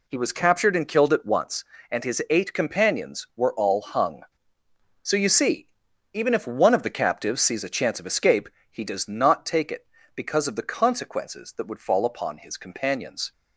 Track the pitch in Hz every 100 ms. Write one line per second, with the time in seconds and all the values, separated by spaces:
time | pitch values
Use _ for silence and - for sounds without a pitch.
0 | _ 127 120 - 175 180 214 180 151 156
1 | 147 147 104 98 - - - - - 117
2 | 123 117 - 135 - - 156 - 214 131
3 | 71 71 - - 123 - 101 101 - 131
4 | 90 67 - _ _ _ _ _ _ _
5 | - 202 196 - 277 - _ _ _ _
6 | _ 208 226 220 - 123 190 233 110 -
7 | 104 - 104 127 - 113 - - 123 -
8 | 85 - 190 110 - _ _ - 107 98
9 | - 107 135 160 - 165 151 - _ _
10 | _ - 123 156 147 107 - - 233 247
11 | - 92 - - - - 98 107 - 95
12 | 117 - 82 76 - - 95 - 135 135
13 | 87 - - _ _